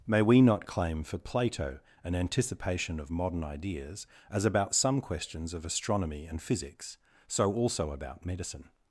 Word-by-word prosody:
May 110 0 +5
we 120 +4 +9
not 115 -5 +7
claim 80 -3 -2
for - - -7
Plato 115 - -2 0.2
an 85 +1 -3
anticipation 90 -3 -1
of 75 +2 -11
modern 85 0 -2
ideas 75 0 -8 0.2
as 105 0 0
about 105 -3 +2
some 135 0 +5
questions 80 -8 -6
of 85 -2 -8
astronomy 80 -3 -2
and 80 0 -9
physics, 70 -1 -5 0.3
so 100 0 +2
also 120 -9 0
about 70 +4 -11
medicine? 90 0 -7
90 Hz, 155 wpm, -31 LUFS, 80-105 Hz, 0.3 s, we